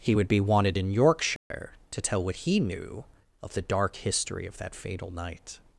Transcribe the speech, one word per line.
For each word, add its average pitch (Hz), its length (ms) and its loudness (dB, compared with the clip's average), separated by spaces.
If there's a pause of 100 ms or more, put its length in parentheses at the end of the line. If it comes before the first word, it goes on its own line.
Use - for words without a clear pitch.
He 113 120 4
would 104 160 4
be 104 100 6
wanted 101 400 4
in 95 140 0
Yorkshire - 800 0 (200)
to - 120 -8
tell 95 200 0
what 92 220 -4
he 190 160 4
knew 92 440 -6 (380)
of - 120 -14
the 95 80 0
dark 98 340 0
history 95 500 -4
of 92 120 -12
that 95 180 -8
fatal 92 340 -8
night. 85 520 -10 (180)